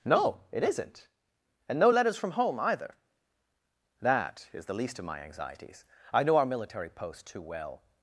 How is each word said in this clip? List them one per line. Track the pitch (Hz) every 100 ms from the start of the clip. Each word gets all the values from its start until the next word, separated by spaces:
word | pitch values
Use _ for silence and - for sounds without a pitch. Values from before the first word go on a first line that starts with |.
"No, | - 185 403 - _
it | -
isn't! | - - 82 - - _ _ _ _ _ -
And | 147
no | 220
letters | 240 233 -
from | 196
home | 185 240 123
either." | 170 190 - _ _ _ _ _ _ _ _ _ _ _
"That | 120 131 82 - -
is | 76 82
the |
least | 98 123 -
of |
my | 87 73
anxieties; | 73 82 69 69 - - _ _ -
I | 117
know | 143 156
our |
military | 131 127 104 107 82
post | - 87 - -
too | 101
well." | 82 82 76 65 _ _